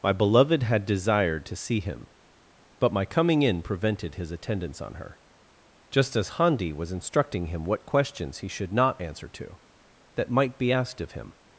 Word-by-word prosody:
My 100 - +4
beloved 125 - +5
had 110 -4 +1
desired 100 -6 +1
to - - -9
see 115 -3 -2
him. 100 - -9 0.7
But - - +3
my 100 -1 0
coming 165 - +3
in 105 -12 +2
prevented 105 +4 -3
his 85 -4 -8
attendance 85 - -6
on - - -10
her, - - -15 0.7
just 135 -2 +2
as 105 -4 0
Handi 145 - +2
was 85 +4 -7
instructing 95 - -1
him 85 -1 -6
what 105 +5 -2
questions 140 - -1
he 95 - -8
should 100 -1 -7
not 125 -3 +3
answer 80 -4 -10
to, - - -14 0.6
that - - -3
might 135 +1 +2
be 125 -1 +2
asked 125 0 -1
of - - -8
him. - - -13
105 Hz, 180 wpm, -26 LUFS, 90-130 Hz, 0.7 s, beloved